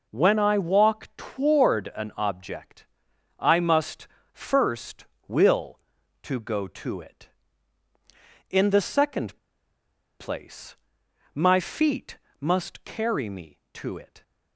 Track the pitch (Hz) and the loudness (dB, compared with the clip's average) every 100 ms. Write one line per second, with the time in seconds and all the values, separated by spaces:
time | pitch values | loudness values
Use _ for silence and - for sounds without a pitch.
0 | _ 110 175 214 208 208 170 196 214 220 | _ 2 2 4 2 0 2 4 4 0
1 | - - - - 285 302 220 110 90 107 | -14 -16 -14 -2 2 4 4 2 -2 -8
2 | 107 110 104 92 95 82 - - _ _ | -8 -2 -2 -2 -10 -10 -12 -20 _ _
3 | _ _ _ _ 139 170 170 160 - - | _ _ _ _ 2 2 4 2 0 -14
4 | - _ _ - - 277 185 117 - - | -20 _ _ -20 0 2 2 -2 -12 -18
5 | - _ - 120 196 104 71 - _ _ | -20 _ -6 2 4 2 -4 -16 _ _
6 | _ _ - 127 107 107 95 - 131 95 | _ _ -6 -6 -2 -4 -4 -8 -6 -6
7 | 76 _ - _ _ _ _ _ _ _ | -10 _ -20 _ _ _ _ _ _ _
8 | _ _ - _ _ 185 202 196 - - | _ _ -20 _ _ 2 4 2 2 0
9 | 285 - 110 - _ _ _ _ _ _ | 0 -2 -6 -10 _ _ _ _ _ _
10 | _ _ - 82 80 - - - _ _ | _ _ -8 -8 -8 -20 -20 -20 _ _
11 | _ _ _ 143 180 185 - - 311 170 | _ _ _ 0 2 2 0 0 0 0
12 | - - _ _ 151 180 - - - - | -8 -20 _ _ -2 -2 -2 -16 -14 -6
13 | 226 196 107 98 80 _ _ - 127 87 | -4 -4 -4 -8 -12 _ _ -10 -8 -8
14 | 73 - _ _ _ | -12 -20 _ _ _